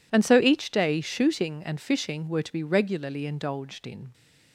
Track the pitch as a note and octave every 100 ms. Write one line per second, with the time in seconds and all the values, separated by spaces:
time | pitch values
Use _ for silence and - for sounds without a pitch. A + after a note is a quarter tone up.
0 | _ A3 - B3 B3+ D4+ - G#3 E3 D#3
1 | D3+ - C4+ - E3 D3+ D#3 D3+ - C#4
2 | - D3+ D#3+ D#3+ D3+ E3 D3+ F#3+ G3+ F3
3 | C#3 C#3+ D3 D3 D3 C#3 C3+ - B2 G#2
4 | C3 _ _ _ _